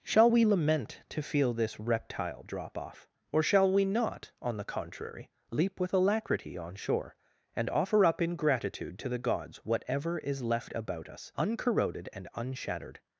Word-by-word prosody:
Shall 225 +2 +7
we 230 -1 +6
lament 155 - +3
to 155 - -4
feel 140 -4 +2
this 115 -2 -2
reptile 115 +1 -2
drop - - -8
off - - -9 0.2
Or 155 - +4
shall 190 +3 +5
we 195 0 +5
not, 220 +4 -1
on 120 -4 -2
the 100 - -5
contrary, - - -7 0.2
leap 185 +10 0
with 180 +1 -1
alacrity 200 - +2
on 85 +1 -8
shore, 100 - -2 0.4
and 115 +1 0
offer 205 +2 +4
up 165 0 +4
in 170 0 +1
gratitude 125 - 0
to 130 - -4
the 125 0 -2
gods 80 -9 -3
whatever 140 +9 -1
is 140 -2 -3
left 115 -1 -1
about 90 -8 -5
us - - -13
uncorroded 230 +2 0
and 95 -3 -10
unshattered 130 +2 -5
145 Hz, 170 wpm, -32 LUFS, 115-195 Hz, 0.4 s, Shall